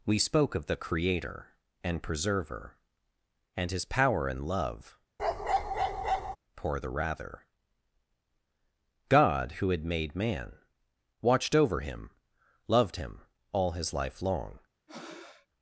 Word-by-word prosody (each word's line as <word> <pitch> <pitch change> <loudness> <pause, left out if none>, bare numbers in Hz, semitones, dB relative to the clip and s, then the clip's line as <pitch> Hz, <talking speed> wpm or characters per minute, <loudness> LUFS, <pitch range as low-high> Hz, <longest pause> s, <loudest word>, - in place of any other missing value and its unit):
We 105 0 +3
spoke 150 +1 +4
of 75 - -3
the - - 0
Creator 85 -1 -2 0.4
and 85 -4 -3
Preserver, 90 +2 -3 0.8
and 90 -1 -2
His 90 -2 -2
power 125 - +3
and 65 +2 -5
love; 95 +4 -4 1.6
pour - - -3
the - - -7
rather, 80 +4 -5 1.6
God, - - +6
who 95 - -1
had 85 -4 0
made 80 -3 -2
man, 110 +5 -2 0.7
watched 130 +5 +4
over 150 - +5
him, 70 -3 -10 0.6
loved 115 -4 +4
him - - -10 0.3
all 90 -3 +1
his 80 -2 -3
life 70 +2 -4
long. 95 -1 -3
90 Hz, 110 wpm, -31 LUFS, 80-105 Hz, 1.6 s, God